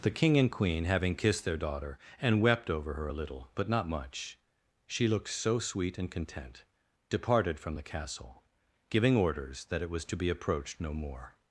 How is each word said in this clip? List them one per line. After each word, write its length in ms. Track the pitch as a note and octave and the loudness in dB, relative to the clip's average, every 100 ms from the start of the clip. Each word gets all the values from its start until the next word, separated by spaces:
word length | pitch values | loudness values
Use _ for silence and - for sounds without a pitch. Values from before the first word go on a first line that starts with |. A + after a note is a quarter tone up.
The 100 | A2 | 0
king 260 | - E3 D3 | 4 6 6
and 140 | B2+ | 4
queen 340 | - G2 E2 | 4 2 2
having 300 | E2+ F2+ F2+ | 2 2 2
kissed 300 | F2+ A2 G2+ | 2 2 2
their 120 | F#2+ D#2+ | -2 -2
daughter 420 | D#2+ C#2+ C#2+ - - - | -2 -4 -8 -10 -20 -2
and 200 | B2+ G#2+ | 2 6
wept 280 | A#2 A#2 - | 6 4 0
over 240 | D#2 D2+ | -2 -2
her 140 | D2 D2+ | -4 -4
a 60 | |
little, 360 | D2 C#2 C2+ C2+ | -4 -6 -8 -8
but 140 | - G2 | -6 -2
not 200 | A2+ E2+ | -2 -2
much, 500 | D#2 C2+ - - - _ _ _ _ _ | -6 -6 -12 -12 -14 _ _ _ _ _
she 220 | - A#2 | 0 2
looked 200 | G#2+ - | 0 -2
so 300 | - A2 A#2 | -4 0 0
sweet 400 | - G2+ F#2 F#2 | -2 -2 -2 -2
and 100 | F2+ | -6
content 520 | F2+ D#2+ - C2+ - _ _ _ _ _ | -4 -6 -8 -12 -18 _ _ _ _ _
departed 500 | G#2 - A#2+ F2+ D#2 | -4 2 2 2 -4
from 180 | F2 | -6
the 80 | D#2 | -8
castle, 600 | - D#2+ C#2+ - - - _ _ _ _ _ | -8 -10 -8 -12 -14 -18 _ _ _ _ _
giving 280 | A2 B2 B2 | 2 4 6
orders 480 | F2 D2 C2+ C2+ | 4 0 -8 -12
that 160 | - E2+ | -6 -4
it 80 | E2+ | -2
was 160 | E2+ | -4
to 120 | - F2+ | -4 -2
be 120 | F2 | 0
approached 520 | E2+ - D#2 D2 - | 0 0 -2 -4 -8
no 120 | D#2+ | -6
more. 440 | D#2 D2 C2 B1+ _ _ | -4 -6 -10 -14 _ _